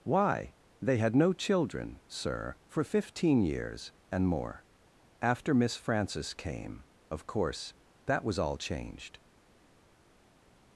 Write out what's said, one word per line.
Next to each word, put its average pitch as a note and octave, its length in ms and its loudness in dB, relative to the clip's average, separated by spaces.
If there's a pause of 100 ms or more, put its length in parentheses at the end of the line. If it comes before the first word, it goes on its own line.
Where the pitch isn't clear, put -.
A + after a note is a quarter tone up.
"Why, B2 520 0 (260)
they A#2+ 160 2
had A2 180 4
no D#3+ 160 8
children, A#2+ 760 -2
sir, A#1+ 480 -6 (100)
for - 180 -2
fifteen D3+ 600 2
years A#1 480 -2 (200)
and F#2 160 2
more. B1+ 380 -2 (560)
After B2 320 0
Miss A#2+ 220 4
Frances G#2 580 -2
came, A1 520 -10 (260)
of D#2 160 -8
course, - 480 -4 (320)
that C3+ 160 0
was G#2+ 160 -2
all D2 180 -2
changed." A#1 640 -8 (1600)